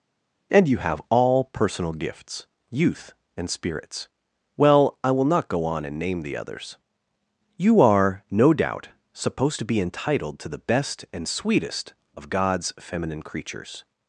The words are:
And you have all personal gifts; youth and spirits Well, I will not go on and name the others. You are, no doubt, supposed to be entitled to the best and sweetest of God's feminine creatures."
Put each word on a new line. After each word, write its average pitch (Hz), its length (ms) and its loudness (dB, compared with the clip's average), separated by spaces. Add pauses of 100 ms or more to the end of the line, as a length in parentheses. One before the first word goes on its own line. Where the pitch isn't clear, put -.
(500)
And 196 160 6
you 120 120 2
have 80 300 -4
all 127 360 4
personal 92 480 -2
gifts; - 520 -10 (240)
youth 139 440 -2 (240)
and 87 120 -6
spirits - 600 -8 (480)
Well, 143 460 6
I 127 80 2
will 135 140 2
not 160 240 0
go 85 160 -2
on 80 200 -4
and 73 120 -8
name 87 260 -4
the 71 120 -8
others. - 420 -10 (800)
You 208 220 4
are, 98 500 6
no 120 240 4
doubt, 64 360 -2 (240)
supposed - 480 -4
to 117 60 -6
be 110 140 0
entitled 87 600 -4
to - 80 -12
the 73 100 -8
best - 560 -2
and 85 140 -8
sweetest - 680 -4 (220)
of 73 140 -18
God's 95 500 0
feminine 80 420 -8
creatures." - 640 -12 (240)